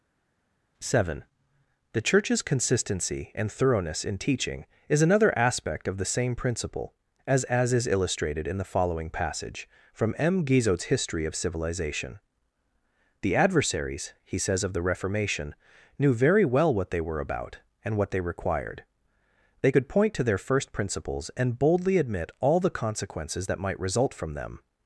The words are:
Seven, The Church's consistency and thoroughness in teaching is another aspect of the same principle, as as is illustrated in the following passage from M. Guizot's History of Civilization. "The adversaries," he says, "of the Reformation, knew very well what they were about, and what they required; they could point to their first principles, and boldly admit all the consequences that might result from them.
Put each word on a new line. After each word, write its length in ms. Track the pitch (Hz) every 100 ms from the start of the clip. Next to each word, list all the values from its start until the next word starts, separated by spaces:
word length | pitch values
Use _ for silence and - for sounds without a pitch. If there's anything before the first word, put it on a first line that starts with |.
| _ _ _ _ _ _ _ _
Seven, 440 | - 127 87 71 - _ _ _ _ _ _
The 80 | 117
Church's 400 | - 196 - 240
consistency 880 | - 131 - 123 - 95 - 69 -
and 160 | - 107
thoroughness 540 | - 135 113 85 -
in 140 | - 101
teaching 480 | - 131 - 67 - _ _
is 100 | 151
another 360 | 160 208 214 -
aspect 520 | 120 - - 78 104
of 80 | 95
the 80 |
same 320 | 95 - 123 120
principle, 560 | 127 113 - - - _ _ _ -
as 180 | 131
as 280 | 127 123 123
is 140 | 123 120
illustrated 600 | 98 90 - 80 76 80
in 120 | 95
the 60 |
following 440 | 92 98 90 82 80
passage 600 | - 82 - - - - _ _
from 200 | - 110 -
M. 260 | 156 190
Guizot's 400 | 139 131 110 87
History 400 | - 101 - 82
of 100 | 78
Civilization. 840 | - 92 82 82 87 76 - 69 60 _ _ _ _ _ _ _ _ _ _
"The 120 | 98
adversaries," 760 | 120 190 175 - 85 69 69 - _
he 160 | _ 95
says, 240 | - 92
"of 120 | 98
the 80 | 92
Reformation, 720 | 90 87 95 104 104 - 76 - _ - _ -
knew 140 | 143
very 320 | 117 131 208
well 300 | 160 127 165
what 160 | 107 90
they 100 | 87
were 200 | 80 78
about, 400 | 69 62 55 - _ _
and 140 | 107 107
what 140 | 98
they 100 | 95
required; 640 | 87 - 92 76 55 - - _ _ _ _ _ _ _
they 100 | 131
could 180 | 139 131
point 240 | 196 214
to 100 | 214
their 160 | 120 95
first 320 | - 131 -
principles, 580 | - 98 90 78 69 - -
and 240 | 127 120
boldly 380 | 143 180 180 190
admit 340 | 127 98 82 -
all 200 | 131 170
the 120 | 175
consequences 720 | - 110 107 98 - 78 87
that 160 | 92 90
might 180 | 95 -
result 360 | 92 104 135
from 180 | - 82
them. 280 | 71 57 57 _ _